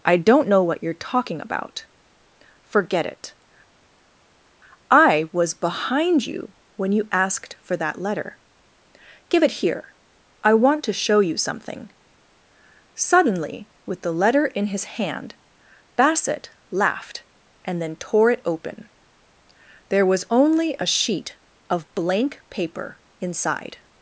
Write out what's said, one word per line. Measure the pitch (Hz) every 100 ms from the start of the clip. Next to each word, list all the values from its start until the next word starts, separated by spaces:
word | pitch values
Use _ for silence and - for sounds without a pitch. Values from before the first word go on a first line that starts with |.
"I | - 175
don't | 170 277 196
know | 196
what | 175 -
you're | 165 165 -
talking | 247 240 160
about." | 226 - - - - _ _ _ _ _ _ _
"Forget | _ 214 175 180
it. | - - - _ _ _ _ _ _ _ _ _ _ _ _ _ - - _
I | 269 311 156 160
was | 175 170
behind | - 170 170 - 262 349 320 -
you | - - _ _
when | - 190
you | 208 208
asked | 185 190 - - -
for | - 180
that | 156 -
letter. | 190 185 - - _ _ _ _ _ _ - - _
Give | 349
it | 311 -
here. | 175 - - _ _ _ _ _
I | 214
want | 220 254 302
to | 262
show | 196 - 208
you | 185 156
something." | - - - - - _ _ _ _ _ _ _ _ _ _
Suddenly, | - - 359 320 185 151 - 208 _
with | - 180
the | 175
letter | 165 202 277 302
in | - 202
his | 196
hand, | - - 180 - - - _ _ _ _ _
Bassett | - 294 320 - - - _ _
laughed | 185 196 - - - _ _ _ _
and | - 175
then | 165
tore | 160 - 214 226
it | 240
open. | - 160 - - - _ _ _ _ _ _ _ - - _
There | 196
was | 190 185 -
only | 240 302 320 330 -
a |
sheet | 180 - - 180 - - _ _ _
of | 175 151
blank | - 170 196 269 - _
paper | - 165 - 104 - _ _
inside. | 180 170 - - - - _ _